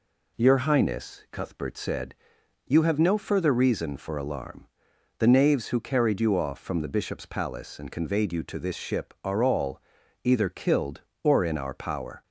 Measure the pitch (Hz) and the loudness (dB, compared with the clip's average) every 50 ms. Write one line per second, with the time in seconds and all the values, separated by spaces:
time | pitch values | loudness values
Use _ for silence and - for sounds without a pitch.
0 | _ _ _ _ _ _ _ - 117 127 135 131 123 151 151 139 104 69 60 60 | _ _ _ _ _ _ _ 4 6 6 6 6 2 2 2 4 2 2 0 -4
1 | - - - - - _ - - 87 - - - 71 65 - - - - 78 67 | -8 -12 -18 -20 -20 _ -8 -8 -8 -8 -8 -6 -6 -6 -6 -6 -4 -4 -4 -4
2 | 64 65 - _ _ _ _ _ _ _ _ _ _ _ 135 160 156 165 156 139 | -4 -8 -12 _ _ _ _ _ _ _ _ _ _ _ 2 4 4 4 2 4
3 | 160 180 202 208 - - 208 196 165 156 123 120 131 131 113 - 85 73 71 69 | 4 2 2 0 0 -2 -2 2 2 2 2 4 4 2 2 0 -2 -6 -6 -8
4 | - - 78 73 71 73 73 67 57 - - - - _ _ _ _ _ _ _ | -6 -6 -6 -4 -4 -4 -6 -6 -8 -12 -14 -18 -20 _ _ _ _ _ _ _
5 | _ _ _ _ 113 117 127 131 139 151 147 127 - - - 120 - - 135 127 | _ _ _ _ 4 6 6 6 6 4 4 2 0 -4 -4 -4 -2 0 0 2
6 | 120 113 104 95 113 110 101 90 80 71 69 - - - 92 85 76 71 73 107 | 2 2 2 2 2 2 2 2 0 -2 -6 -8 -6 -4 -2 -2 -2 0 -2 -2
7 | - - 95 - - _ - 98 85 71 62 62 58 - - - 73 73 - 87 | -2 -2 -8 -10 -10 _ -6 -4 -4 -4 -6 -8 -12 -12 -12 -12 -12 -8 -6 -6
8 | 82 71 98 107 107 87 82 82 76 - - 80 71 92 90 - - - 104 87 | -4 -2 0 -2 0 -2 -2 -6 -6 -6 -8 -6 -6 -6 -6 -8 -6 -4 -4 -4
9 | - _ - _ - 95 98 107 120 131 113 85 73 69 65 - _ _ _ _ | -6 _ -18 _ -6 -4 -2 0 0 0 0 0 -2 -4 -6 -10 _ _ _ _
10 | _ _ _ _ _ 120 127 104 104 87 _ - - 180 156 104 76 73 71 - | _ _ _ _ _ 0 2 2 2 -2 _ -4 0 0 0 0 0 -4 -8 -12
11 | _ _ _ _ - 151 143 113 90 82 80 73 67 67 67 _ - 85 76 69 | _ _ _ _ 0 2 2 4 2 0 0 -2 -4 -6 -8 _ -6 -6 -6 -6
12 | 65 64 - - _ _ | -6 -10 -12 -16 _ _